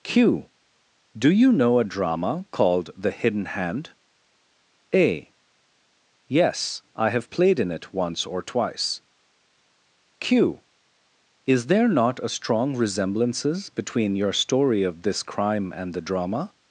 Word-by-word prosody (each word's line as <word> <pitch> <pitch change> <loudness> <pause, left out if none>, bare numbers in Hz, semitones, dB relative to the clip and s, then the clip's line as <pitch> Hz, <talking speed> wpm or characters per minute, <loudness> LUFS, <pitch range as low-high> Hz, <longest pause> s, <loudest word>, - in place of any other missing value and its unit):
Q. 240 -1 +3 0.7
Do 135 +7 +5
you 235 +10 +7
know 120 - +5
a - - +3
drama 95 - -3
called 90 -1 +1
'The - - -1
Hidden 105 -4 -1
Hand'? 90 -2 -5 1.0
A. - - +3 1.0
Yes - - +1
I 110 0 +1
have 120 0 -3
played 185 +2 +3
in 90 - 0
it 80 - -10
once 90 -3 -2
or - - -6
twice. - - -2 1.2
Q. - - +2 0.8
Is 125 -2 +2
there 215 +8 +5
not 125 - +2
a - - -3
strong 125 +4 -1
resemblances 120 - -1
between 105 -5 -2
your 100 -1 0
story 120 0 +2
of 85 -3 -4
this - - -1
crime 100 -3 -2
and 90 -1 -8
the 90 - -5
drama? 95 - -4
110 Hz, 130 wpm, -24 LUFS, 95-130 Hz, 1.2 s, you